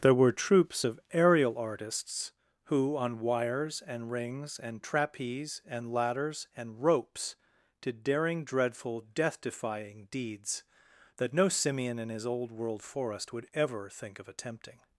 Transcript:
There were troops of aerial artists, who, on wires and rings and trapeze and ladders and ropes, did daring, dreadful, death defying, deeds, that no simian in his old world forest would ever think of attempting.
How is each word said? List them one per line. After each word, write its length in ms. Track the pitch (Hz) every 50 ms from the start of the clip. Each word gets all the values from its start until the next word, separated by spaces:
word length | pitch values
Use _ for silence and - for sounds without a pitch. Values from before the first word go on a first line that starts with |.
There 140 | - 135 131
were 160 | 123 131 123
troops 520 | 117 - - - 202 190 165 - - -
of 160 | - 120 113 - _ _
aerial 460 | - 170 170 175 175 156 135 120 113 120
artists, 720 | 117 110 107 - 107 110 - - - - - - - - _ _ _ _ _ _ _
who, 320 | - 156 139 131 139 151
on 240 | 139 123 120 120 110
wires 600 | 113 117 120 117 120 117 123 139 151 156 151 - -
and 240 | 165 123 120 117 117
rings 480 | 120 120 120 120 127 139 147 147 - -
and 240 | - 117 113 107
trapeze 800 | - - - 151 147 147 - - 135 120 123 135 151 151 - - _ -
and 240 | 135 120 120 117
ladders 560 | 117 120 120 120 123 135 143 156 151 - - _ _
and 260 | - 120 117 110 110
ropes, 540 | 131 165 165 131 - _ _ - - - - _ _ _ _ _ _ _ _ _
did 200 | - 135 120 113
daring, 440 | 110 139 139 151 160 165 170 165 151
dreadful, 560 | - 131 131 127 123 113 - - 123 117 117 110 110 _
death 280 | 160 160 160 - -
defying, 680 | - 127 - - - 113 107 107 107 104 104 107 101 _
deeds, 540 | - 135 123 113 107 101 101 - - - - _ _ _ _ _ _ _ - _ _ -
that 160 | 123 120 135
no 160 | 165 190 190
simian 480 | - - - 147 139 135 127 123 120 117
in 100 | 113 113
his 180 | 110 110 110
old 240 | 123 123 120 123 113
world 320 | 113 110 117 113 110 104
forest 520 | - - - 139 127 113 104 98 - - -
would 140 | 117 113 -
ever 380 | - 156 151 139 123 104 101 98
think 280 | - - - 107 98 -
of 100 | 98 -
attempting. 520 | - - - 123 113 113 - - - _ _ _ _